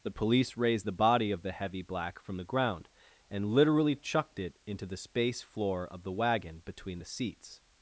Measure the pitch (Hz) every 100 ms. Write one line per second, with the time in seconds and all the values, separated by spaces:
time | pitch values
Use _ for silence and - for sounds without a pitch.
0 | 104 - 110 127 127 - 120 113 104 90
1 | 110 120 104 95 92 - 98 92 90 92
2 | 85 - - 92 87 131 123 90 - _
3 | - _ _ 101 104 123 151 156 151 143
4 | - 156 - - 90 - - 98 95 92
5 | - 123 120 120 - - 101 92 90 90
6 | 95 95 117 113 85 82 - - 98 87
7 | 82 - 117 - - - _ _